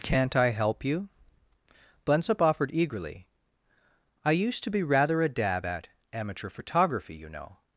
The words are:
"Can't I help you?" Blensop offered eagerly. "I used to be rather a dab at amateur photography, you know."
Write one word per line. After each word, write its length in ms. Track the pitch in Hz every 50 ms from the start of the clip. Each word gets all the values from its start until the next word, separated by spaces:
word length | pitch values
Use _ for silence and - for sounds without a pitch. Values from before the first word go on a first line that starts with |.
| -
"Can't 320 | - 139 131 131 127 -
I 160 | 135 123 123
help 320 | 110 113 110 107 110 _ -
you?" 260 | 131 147 175 202 196 _ _ - _ _ _ _ _ _ _ _ _ _ _ _ _ _ _ _
Blensop 360 | - 143 160 160 - 160 -
offered 300 | 170 156 156 - 143 131
eagerly. 560 | - 165 170 147 120 101 82 73 - 92 - _ _ _ _ _ _ _ _ _ _ _ _ _ _ _ _ _ _ _ _
"I 80 | 151
used 320 | 156 175 202 240 240 - -
to 60 | 220
be 120 | 196 208
rather 400 | 180 143 143 135 143 151 165 160
a 60 | 160 151
dab 380 | 123 - 107 98 92 92 90
at 240 | 90 87 85 - - _ _ _ _
amateur 360 | - 113 107 104 95 - - 95
photography, 640 | - - - - - 170 185 180 131 101 - - 80
you 140 | 80 80 78
know." 300 | 78 76 73 76 95 _ _ _ _